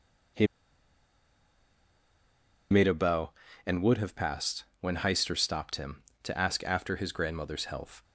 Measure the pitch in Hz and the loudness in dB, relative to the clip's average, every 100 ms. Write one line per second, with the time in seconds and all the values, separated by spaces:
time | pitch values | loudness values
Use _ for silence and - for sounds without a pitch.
0 | _ _ _ - 107 _ _ _ _ _ | _ _ _ 2 2 _ _ _ _ _
1 | _ _ _ _ _ _ _ _ _ _ | _ _ _ _ _ _ _ _ _ _
2 | _ _ _ _ _ _ _ 101 95 80 | _ _ _ _ _ _ _ 6 6 4
3 | 90 82 - - - - - 90 101 117 | 2 2 -2 -10 -20 -10 -2 2 2 2
4 | 104 - 82 71 - - - _ 92 82 | 0 -4 -6 -4 -6 -6 -14 _ -4 0
5 | 98 92 - 85 - 80 - - 69 69 | 0 0 0 -2 -2 -2 -6 -8 -8 -12
6 | - _ - - 92 - - 90 - 92 | -20 _ -6 -2 0 -2 -2 -2 -2 -4
7 | 92 - 80 82 73 76 - 69 - - | -4 -2 -2 -2 -6 -6 -6 -8 -10 -18
8 | _ | _